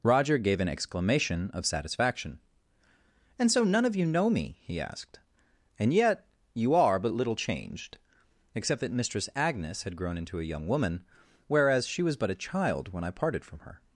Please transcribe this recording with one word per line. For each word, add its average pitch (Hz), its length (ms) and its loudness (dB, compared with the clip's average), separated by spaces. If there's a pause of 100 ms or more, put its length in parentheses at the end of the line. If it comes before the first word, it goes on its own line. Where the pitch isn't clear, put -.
Roger 139 340 4
gave 98 220 2
an 95 80 2
exclamation 92 840 0
of 87 140 -6
satisfaction. 80 760 -2 (960)
"And 233 140 2
so 240 120 4
none 214 220 4
of 226 100 0
you 180 100 2
know 170 240 2
me?" 113 320 -2
he 85 180 -6
asked. - 400 -10 (580)
"And 110 160 2
yet, 220 320 2 (280)
you 120 200 2
are 120 260 6
but 107 140 0
little 117 220 0
changed; - 640 -8 (580)
except 117 260 -2
that 127 100 -4
Mistress 117 440 -2
Agnes 120 480 -2
had 90 120 -6
grown 87 220 -4
into 85 220 -6
a 82 40 -4
young 78 240 -6
woman, 95 360 0 (440)
whereas 139 380 4
she - 160 -6
was 160 160 0
but 104 140 0
a 95 40 -2
child 92 580 -4
when 85 100 -4
I 87 80 -4
parted 135 320 -4
from - 160 -16
her." - 220 -18 (140)